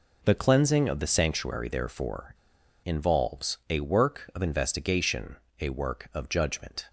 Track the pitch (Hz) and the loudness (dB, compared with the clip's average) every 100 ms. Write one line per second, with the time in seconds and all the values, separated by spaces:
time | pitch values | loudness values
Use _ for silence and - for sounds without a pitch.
0 | _ _ - 104 - 131 147 147 127 73 | _ _ 2 4 6 6 6 4 2 0
1 | 87 - 80 76 65 58 58 64 62 - | 0 2 2 0 -6 -6 -4 -4 -4 -4
2 | 64 53 - - _ _ _ _ - 78 | -6 -6 -12 -20 _ _ _ _ -4 0
3 | 80 78 60 - - - _ 78 71 98 | 2 2 0 -4 -8 -8 _ -2 2 2
4 | 139 - - - 90 73 67 - 73 92 | 2 -2 -16 -4 -2 0 -2 -4 -2 0
5 | - 62 52 - _ _ 73 65 67 62 | 0 -4 -8 -16 _ _ -6 -4 -4 -6
6 | - - 65 - 73 - - - - | -8 -8 -4 -2 0 -4 -10 -14 -12